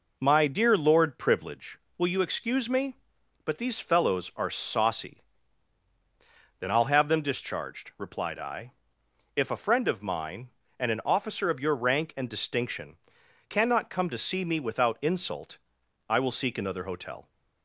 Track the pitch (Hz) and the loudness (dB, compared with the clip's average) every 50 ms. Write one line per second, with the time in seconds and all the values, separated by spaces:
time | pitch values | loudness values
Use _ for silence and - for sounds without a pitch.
0 | _ _ _ _ 127 139 147 156 156 143 135 180 226 240 220 175 147 151 156 165 | _ _ _ _ 4 4 6 6 4 4 2 2 4 4 4 6 6 6 6 6
1 | 165 156 - - - - 113 85 - 80 73 - - - - _ _ _ _ - | 4 2 0 -2 4 4 4 4 2 -10 -12 -12 -14 -16 -16 _ _ _ _ -2
2 | 180 180 180 190 185 - - - - 226 247 269 226 220 254 262 277 269 254 _ | -2 0 2 0 0 0 -2 -4 -2 -2 -2 -2 0 0 -2 -2 -2 -2 -8 _
3 | _ _ _ _ _ _ _ _ _ - 156 - 233 254 - - - - 170 175 | _ _ _ _ _ _ _ _ _ -4 -4 -2 -4 -4 -4 -4 0 2 2 4
4 | 156 107 95 90 87 - _ - 101 87 - - - - - 117 107 113 113 - | 4 4 2 0 -2 -8 _ -4 -4 -4 -2 -4 -4 -2 0 2 2 2 2 0
5 | - - - _ _ _ _ _ _ _ _ _ _ _ _ _ _ _ _ _ | -10 -12 -16 _ _ _ _ _ _ _ _ _ _ _ _ _ _ _ _ _
6 | _ _ _ _ _ _ _ _ _ _ _ _ 92 92 101 117 117 123 143 147 | _ _ _ _ _ _ _ _ _ _ _ _ -4 2 2 2 4 6 4 4
7 | 151 147 160 160 147 139 127 - - - - 85 73 67 65 - - - _ - | 4 4 2 0 0 -2 -4 -4 -6 -6 -6 -6 -6 -8 -10 -14 -16 -16 _ -12
8 | 101 90 - 107 90 82 80 73 76 69 69 87 117 123 _ _ _ _ _ _ | -12 -8 -4 -4 -4 -4 -4 -6 -8 -8 -8 -10 -10 -14 _ _ _ _ _ _
9 | _ _ _ _ _ _ _ 143 135 - 123 - - 196 226 254 240 175 127 101 | _ _ _ _ _ _ _ -2 0 0 -2 -4 0 0 0 2 2 -2 -2 -2
10 | 104 98 90 82 80 78 85 107 127 123 _ _ _ _ _ - 131 117 110 110 | -4 -4 -2 -2 -4 -6 -8 -12 -14 -18 _ _ _ _ _ -4 -2 -2 -2 -2
11 | - 135 165 202 - 220 - - 202 175 156 131 131 156 147 120 120 123 131 147 | 0 0 0 0 0 -4 -6 -4 -2 -2 -2 0 0 -2 0 2 2 2 2 2
12 | 160 - - 139 127 117 107 - - - - 123 120 117 - - 76 73 82 _ | 0 -4 -6 -6 -6 -4 -4 -6 -4 -2 -2 -2 -2 -2 -6 -10 -10 -14 -18 _
13 | _ _ _ _ _ _ _ _ _ _ - 202 220 247 240 220 - _ - 185 | _ _ _ _ _ _ _ _ _ _ -2 0 2 2 2 0 0 _ -2 -2
14 | 180 170 127 - - - - 185 185 165 165 160 135 113 - - 123 117 113 - | -2 -2 -2 -4 -2 -2 -2 -2 -2 -2 -2 -2 -2 -2 0 2 2 2 2 0
15 | - 156 185 180 - - 82 71 76 - - _ _ _ _ _ _ _ _ _ | -2 -2 -2 -2 -2 -6 -6 -8 -8 -14 -20 _ _ _ _ _ _ _ _ _
16 | _ _ 110 123 135 127 117 - - 127 - - 101 95 90 92 87 95 90 87 | _ _ 0 2 2 0 -2 -2 -4 -4 -2 -2 -4 -4 -4 -4 -6 -6 -8 -8
17 | - - 65 - - _ _ _ _ _ _ _ | -10 -12 -12 -12 -14 _ _ _ _ _ _ _